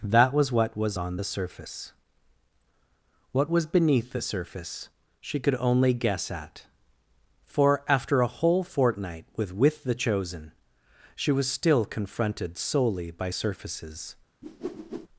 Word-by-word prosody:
That 120 +5 +6
was 145 -2 +3
what 115 -2 +1
was 105 -2 -2
on 90 0 -4
the 100 - -4
surface. 95 -2 -7 1.4
What 140 +4 +1
was 170 -1 +2
beneath 150 -8 +3
the 125 - -3
surface 90 -4 -6 0.3
she 145 - -4
could 135 0 +2
only 125 +1 +3
guess 120 - -1
at; - - -10 0.8
for 140 -1 +3
after 140 -1 +3
a 120 - +4
whole 165 +9 +2
fortnight 100 - -1
with 100 -5 -3
with 145 +9 +3
the 125 -3 -1
Chosen 95 - -2 0.6
she 145 - +1
was 135 -1 +1
still 140 - +3
confronted 105 -4 -4
solely 105 - 0
by 90 +2 -5
surfaces. 80 -2 -6
120 Hz, 130 wpm, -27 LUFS, 95-140 Hz, 1.4 s, That